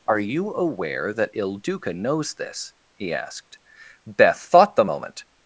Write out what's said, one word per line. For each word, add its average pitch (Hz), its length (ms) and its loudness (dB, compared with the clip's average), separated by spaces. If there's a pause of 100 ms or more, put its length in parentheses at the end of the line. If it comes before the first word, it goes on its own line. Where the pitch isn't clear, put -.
"Are 107 120 2
you 151 340 -4
aware 90 600 -4
that 110 200 -2
Il 98 240 -4
Duca 170 360 -6
knows 135 420 -4
this?" - 380 -12 (200)
he 90 200 -8
asked. - 440 -12 (480)
Beth 92 320 4
thought 202 380 6
the 107 100 4
moment. - 420 -4 (200)